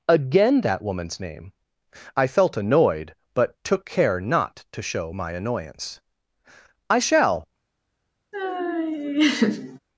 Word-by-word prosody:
Again 190 - +5
that - - -1
woman's 90 -5 -6
name! 85 0 -12 0.6
I 135 - +5
felt 180 +5 +2
annoyed, 80 -6 +2 0.2
but - - 0
took - - -1
care 90 - +1
not 90 - -1
to - - -9
show 80 - -5
my 90 -2 -7
annoyance. 90 - -6 0.9
"I 235 - +5
shall 310 +5 +3
100 Hz, 100 wpm, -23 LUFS, -, 0.9 s, Again